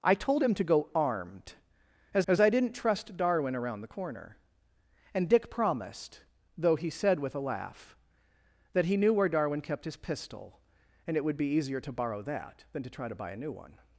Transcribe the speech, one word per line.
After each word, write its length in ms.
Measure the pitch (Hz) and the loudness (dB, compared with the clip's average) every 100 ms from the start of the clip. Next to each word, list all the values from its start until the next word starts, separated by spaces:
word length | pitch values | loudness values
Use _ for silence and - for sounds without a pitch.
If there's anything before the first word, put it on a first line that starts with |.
I 120 | - | 4
told 260 | 202 - 285 | 4 4 2
him 120 | 262 | 4
to 80 | 202 | 2
go 260 | 165 151 147 | 4 4 4
armed, 580 | 165 143 104 87 95 - - _ _ _ _ _ | 0 0 0 -6 -14 -18 -20 _ _ _ _ _
as 140 | 202 180 | -2 2
as 140 | 180 | 4
I 100 | 214 | 6
didn't 220 | 240 247 | 4 0
trust 440 | 240 226 202 - 180 | 0 -2 -2 -4 -2
Darwin 400 | 175 170 135 127 | 0 2 0 -2
around 240 | 120 104 | -4 -6
the 80 | 110 | -10
corner, 500 | - 180 107 82 - _ _ _ _ _ _ _ | -8 -8 -10 -14 -20 _ _ _ _ _ _ _
and 160 | 190 170 | -4 4
Dick 220 | 226 - | 4 2
promised, 680 | - 208 135 87 - - - _ _ _ - | -2 0 0 -6 -12 -18 -20 _ _ _ 0
though 200 | 170 156 | 2 2
he 140 | 165 | 0
said 280 | - 202 175 | 0 2 2
with 160 | 139 | 0
a 60 | 143 | -4
laugh 560 | 135 104 95 - - - _ _ _ _ _ _ _ | -4 -4 -8 -14 -20 -20 _ _ _ _ _ _ _
that 120 | 185 | 0
he 120 | 170 196 | 2 4
knew 160 | 208 | 4
where 160 | 214 190 | 4 2
Darwin 320 | 160 151 147 | 2 0 -2
kept 240 | - 147 | -4 -6
his 120 | 165 - | -6 -10
pistol, 640 | - 147 - 104 98 - _ _ _ _ - | -6 -6 -6 -14 -14 -20 _ _ _ _ -4
and 100 | 160 | -2
it 80 | |
would 120 | 151 147 | 0 0
be 100 | 143 | 0
easier 340 | 151 135 135 | 0 0 -6
to 120 | 131 | -6
borrow 300 | 123 120 104 | -4 -4 -4
that 420 | 104 139 73 - - | -6 -8 -10 -18 -12
than 100 | 151 | -10
to 80 | 120 | -10
try 180 | - 120 | -8 -8
to 60 | |
buy 160 | 101 92 | -8 -8
a 60 | 101 | -8
new 160 | 147 | -10
one. 260 | 98 - - _ | -10 -16 -20 _